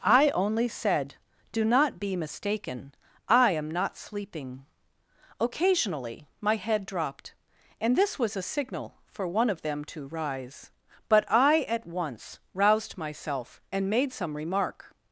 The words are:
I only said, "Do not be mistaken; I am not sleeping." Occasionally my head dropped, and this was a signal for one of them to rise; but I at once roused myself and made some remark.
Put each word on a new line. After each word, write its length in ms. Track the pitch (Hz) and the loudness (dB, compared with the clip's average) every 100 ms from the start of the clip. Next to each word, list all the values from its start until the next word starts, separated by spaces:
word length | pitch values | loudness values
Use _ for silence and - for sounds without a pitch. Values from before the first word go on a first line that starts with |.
I 280 | - 247 302 | 6 6 6
only 360 | - 202 220 240 | 2 0 0 -2
said, 460 | - 214 165 139 - _ _ _ | 0 0 0 -2 -10 _ _ _
"Do 120 | 226 | -2
not 360 | 220 247 294 175 | 2 4 2 0
be 160 | 202 | -4
mistaken; 800 | 185 160 - 202 214 - 127 139 _ _ _ - | -2 -4 -4 -4 -4 -4 -8 -10 _ _ _ 2
I 240 | 240 233 | 4 4
am 200 | 160 151 | 2 -2
not 280 | 170 190 - | -2 -2 -6
sleeping." 680 | - 208 202 160 131 131 135 _ _ _ _ _ _ _ | -8 -8 -6 -8 -8 -10 -14 _ _ _ _ _ _ _
Occasionally 840 | 247 - 370 359 220 151 123 - 147 _ | -4 0 2 2 0 -4 -6 -10 -16 _
my 160 | 208 214 | 0 0
head 300 | 214 214 190 | 0 -2 -2
dropped, 480 | 190 147 - - _ _ _ _ _ | -4 -4 -6 -20 _ _ _ _ _
and 160 | 233 254 | 2 4
this 200 | 392 - | 2 2
was 200 | 220 196 | -2 0
a 40 | |
signal 520 | - - 269 170 110 _ _ | -4 -4 -2 -6 -8 _ _
for 200 | - 180 | -6 -2
one 220 | 190 233 | 0 0
of 120 | 170 | 0
them 220 | 151 147 147 | -4 -4 -6
to 160 | 160 139 | -10 -8
rise; 640 | 160 156 135 127 - - _ _ - _ | -4 -4 -4 -8 -14 -20 _ _ -20 _
but 160 | 214 - | 4 6
I 360 | 226 277 320 | 4 6 4
at 220 | - 233 170 | 2 -4 -4
once 540 | 170 156 113 - - _ | -4 -4 -6 -14 -20 _
roused 440 | 185 202 214 - - | 2 4 4 0 -6
myself 600 | 156 151 - 139 120 - _ | -6 -6 -4 -4 -6 -18 _
and 180 | 196 196 | -2 0
made 220 | 220 277 | 0 0
some 240 | - 165 147 | -2 -4 -4
remark. 580 | 156 190 160 - - _ _ | -2 0 -2 -4 -20 _ _